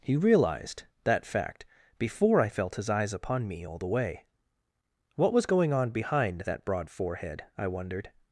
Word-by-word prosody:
He 130 Hz, -, 0 dB
realized 215 Hz, +9 st, +3 dB, 0.2 s
that -, -, +2 dB
fact, -, -, -4 dB, 0.3 s
before 215 Hz, -2 st, +4 dB
I 105 Hz, -, +1 dB
felt 105 Hz, -4 st, -4 dB
his 105 Hz, +1 st, -5 dB
eyes 105 Hz, -1 st, +1 dB
upon 120 Hz, +5 st, -3 dB
me 85 Hz, -2 st, -9 dB
all 80 Hz, 0 st, -10 dB
the 90 Hz, -, -6 dB
way. 120 Hz, +2 st, -2 dB, 0.9 s
What 195 Hz, +8 st, +3 dB
was 240 Hz, -2 st, +5 dB
going 180 Hz, -7 st, +3 dB
on 130 Hz, -3 st, +2 dB
behind 110 Hz, -, -1 dB
that -, -, -5 dB
broad 90 Hz, -5 st, -3 dB
forehead, -, -, -7 dB
I 100 Hz, -, -3 dB
wondered. 90 Hz, +1 st, -6 dB
105 Hz, 175 wpm, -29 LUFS, 95-145 Hz, 0.9 s, was